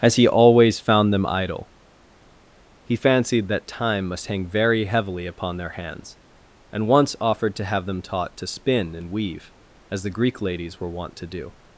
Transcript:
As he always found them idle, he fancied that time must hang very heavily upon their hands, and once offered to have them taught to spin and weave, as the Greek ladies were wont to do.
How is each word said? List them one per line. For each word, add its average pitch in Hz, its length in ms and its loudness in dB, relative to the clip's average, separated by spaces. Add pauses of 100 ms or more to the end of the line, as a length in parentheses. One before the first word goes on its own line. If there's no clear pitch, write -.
As 120 140 6
he 120 120 6
always 117 520 6
found 107 340 4
them 98 140 0
idle, 90 420 -6 (1120)
he 123 120 -2
fancied 120 540 2
that 98 200 -4
time 104 400 -4
must 90 200 -8
hang 95 180 -4
very 110 400 0
heavily 98 400 -2
upon 87 320 -8
their 85 120 -8
hands, - 460 -14 (540)
and 107 160 -4
once 139 320 4
offered 110 380 -2
to 107 80 -6
have 98 200 -4
them 92 160 -6
taught - 360 -8
to 90 100 -10
spin 101 480 -4
and 85 160 -12
weave, 98 400 -6 (400)
as 92 120 -6
the 101 80 -4
Greek 120 300 -2
ladies 87 380 -6
were 87 100 -8
wont 87 280 -10
to 90 100 -12
do. 82 240 -12 (260)